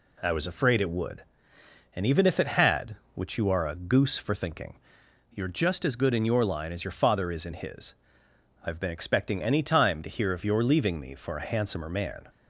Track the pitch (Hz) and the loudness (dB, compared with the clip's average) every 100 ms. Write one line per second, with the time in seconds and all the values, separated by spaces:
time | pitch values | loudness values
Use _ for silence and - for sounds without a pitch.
0 | _ - 87 80 85 - 131 117 95 87 | _ -4 -2 0 -4 0 2 2 0 -2
1 | 82 - - _ _ - - - _ - | -6 -8 -18 _ _ -20 -20 -20 _ -2
2 | 104 143 190 190 135 - 143 78 - - | 2 4 4 2 0 4 4 2 -4 -14
3 | _ - 95 - 98 92 78 80 90 127 | _ -8 -4 0 2 2 0 -4 2 4
4 | 139 - - 98 90 82 - - _ - | 4 0 -4 -4 -4 -6 -12 -14 _ -20
5 | _ _ _ - 92 - 170 180 165 120 | _ _ _ -8 -6 0 0 0 -2 2
6 | 135 120 113 120 107 76 80 87 95 - | 2 4 2 2 2 0 -4 -6 -8 2
7 | 127 101 87 82 87 80 69 - - - | 4 4 0 -4 -6 -8 -10 -6 -8 -8
8 | _ _ _ _ _ _ - 82 92 85 | _ _ _ _ _ _ -8 -4 -4 -4
9 | - 110 - 95 110 147 139 160 110 78 | 0 0 0 -2 2 0 2 4 4 0
10 | 82 - 101 87 104 104 120 156 107 82 | -6 -2 -2 0 0 2 4 4 2 -2
11 | 65 69 - 76 - 110 104 - 78 92 | -8 -10 -8 -8 -2 -2 -2 -4 -4 -4
12 | 85 50 - _ | -4 -8 -16 _